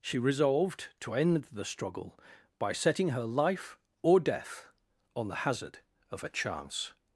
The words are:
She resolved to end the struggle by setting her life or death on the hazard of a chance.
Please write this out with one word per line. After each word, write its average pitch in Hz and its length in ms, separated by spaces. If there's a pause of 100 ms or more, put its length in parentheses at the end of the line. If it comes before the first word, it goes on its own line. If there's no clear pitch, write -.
She - 160
resolved 139 720 (120)
to - 120
end 156 320
the 101 200
struggle - 540 (400)
by 104 140
setting 170 360
her 123 140
life 143 540 (240)
or 175 180
death - 480 (480)
on 113 120
the 92 80
hazard - 440 (300)
of - 140
a - 60
chance. - 640 (220)